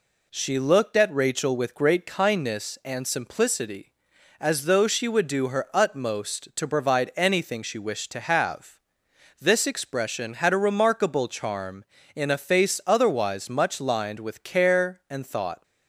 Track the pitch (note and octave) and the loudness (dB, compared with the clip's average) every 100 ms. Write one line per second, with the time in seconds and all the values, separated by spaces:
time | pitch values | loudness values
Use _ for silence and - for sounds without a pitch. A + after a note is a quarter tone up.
0 | _ _ _ - - C3+ C3+ F#3 G#3+ C3+ | _ _ _ -8 -2 -2 4 4 4 2
1 | G#3 C#3 C3+ B2 C3+ B2+ B2 - C#3+ F3+ | 4 4 2 2 0 0 -2 2 2 2
2 | - - G3 G3+ B2+ G#2+ - - C3+ B2+ | -2 0 2 2 -2 -4 -8 -12 -8 -8
3 | C3 C3+ A#2 - A#3+ - A2+ G2 - _ | -4 -6 -6 -2 0 0 -6 -10 -16 _
4 | _ _ _ _ D3+ D#3 D3 F#3+ G#3+ - | _ _ _ _ -2 0 2 4 4 0
5 | A#3+ A3 D#3+ C#3+ B2+ C3+ - F3+ G#3+ C#3 | 0 0 0 0 0 -2 -2 0 0 0
6 | A#2+ G#2 G#2 - - - C#3+ D3+ C3+ B2+ | -4 -4 -6 -10 -10 -8 -2 0 2 2
7 | B2 - F#3 F#3+ - A#2 A2 A2+ G#2 G#2 | 0 0 0 0 -2 -8 -8 -8 -6 -6
8 | - B2 C3+ E3 G2+ D2+ - _ _ _ | -8 -10 0 0 0 -4 -16 _ _ _
9 | _ _ _ _ D3 A3+ C#4+ - - B2 | _ _ _ _ 2 2 0 -4 -6 -4
10 | A2 - A2+ A#2+ E3+ F#3+ G3+ G3+ A3 A3 | -4 -6 -8 0 0 2 0 2 2 2
11 | F#3 C#3+ A#2+ - A#2 G2+ F#2+ F#2+ - _ | 0 0 -2 -4 -6 -6 -8 -12 -20 _
12 | _ D3+ C#3+ C#3+ - F#3 F#3+ - - A3+ | _ -6 -2 -2 2 2 2 0 0 4
13 | A#3+ B2+ G2+ G2 - B2+ F#3 - C3 A2+ | 4 2 -2 -4 -4 -2 -2 -2 -2 -2
14 | G#2 G#2+ A2 - - F#3 F3+ F3+ F3+ F#3 | -4 -8 -10 -12 -4 2 4 2 0 -8
15 | _ C#3 B2 A2+ F#2 E2 _ _ | _ -10 -6 -4 -4 -8 _ _